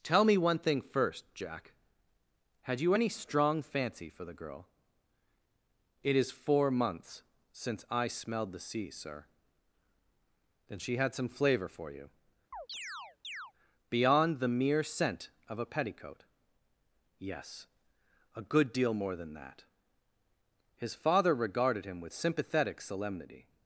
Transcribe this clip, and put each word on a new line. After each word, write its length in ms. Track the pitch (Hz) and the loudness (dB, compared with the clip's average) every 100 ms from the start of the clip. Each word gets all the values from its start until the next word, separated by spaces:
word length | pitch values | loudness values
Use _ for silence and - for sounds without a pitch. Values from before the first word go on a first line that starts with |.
"Tell 220 | - 180 | 4 6
me 120 | 220 202 | 6 6
one 220 | 170 165 | 4 2
thing 220 | - 139 | 0 0
first, 440 | - 139 110 - - | 0 0 0 -2 -16
Jack. 400 | - 87 80 - _ _ _ _ _ _ _ _ _ | -12 -10 -10 -14 _ _ _ _ _ _ _ _ _
Had 200 | - 127 | -4 0
you 120 | 170 | 4
any 160 | 202 233 | 4 2
strong 540 | - - 147 147 160 | -2 -2 4 4 2
fancy 460 | 139 143 123 - 80 | -2 -2 -2 -6 -14
for 160 | - | -10
the 100 | 87 | -12
girl?" 340 | 82 78 71 - _ _ _ _ _ _ _ _ _ _ _ _ _ | -8 -10 -10 -16 _ _ _ _ _ _ _ _ _ _ _ _ _
"It 120 | 139 135 | 2 2
is 160 | 123 | 2
four 400 | - - 143 139 | -4 2 4 4
months 520 | 127 117 85 - - _ _ _ | 2 0 -2 -14 -20 _ _ _
since 320 | - 127 107 - | -10 -6 -6 -4
I 180 | 120 120 | -2 -2
smelled 460 | - - 113 107 | -4 -6 -4 -4
the 60 | 90 | -8
sea, 300 | - 113 90 | -8 -8 -8
sir." 360 | - - 76 - _ _ _ _ _ _ _ _ _ _ _ _ _ _ | -10 -12 -12 -16 _ _ _ _ _ _ _ _ _ _ _ _ _ _
"Then 100 | 101 | -10
she 180 | - 123 | -4 0
had 180 | 131 | 0
some 140 | - 123 | -2 -6
flavor 400 | - 143 120 90 | 2 4 4 0
for 240 | - 78 | -8 -10
you, 180 | 69 71 _ _ _ _ 807 587 784 - - 622 - - - 932 _ _ _ _ | -10 -16 _ _ _ _ -14 -12 -12 -10 -12 -14 -16 -14 -14 -14 _ _ _ _
beyond 500 | 120 123 147 160 139 | 2 6 6 4 0
the 80 | 123 | 0
mere 360 | 123 135 151 | 2 2 2
scent 460 | 147 - 151 82 - _ - | -2 -2 -2 -2 -12 _ -10
of 120 | 110 | -8
a 60 | 117 | -4
petticoat?" 580 | 151 120 - 76 - _ _ _ _ _ _ _ _ _ _ | -4 -4 -8 -14 -16 _ _ _ _ _ _ _ _ _ _
"Yes, 500 | 98 82 - - - _ _ _ _ _ _ - | -10 -10 -12 -18 -20 _ _ _ _ _ _ -14
a 60 | |
good 300 | 104 151 135 | 2 4 4
deal 200 | 127 120 | 2 2
more 220 | 107 98 87 | 2 -2 -4
than 180 | 80 | -8
that." 300 | 76 67 - _ _ _ _ _ _ _ _ _ _ _ _ | -12 -14 -18 _ _ _ _ _ _ _ _ _ _ _ _
His 180 | 117 | -10
father 400 | - 156 185 180 | -2 4 4 4
regarded 520 | 135 113 120 127 110 98 | 2 0 2 2 0 -4
him 160 | 87 | -8
with 120 | 85 | -10
sympathetic 680 | - 170 160 - 160 117 - | -2 -2 -2 0 0 0 -4
solemnity. 680 | - 98 104 92 69 - _ _ | -8 -6 -4 -6 -10 -18 _ _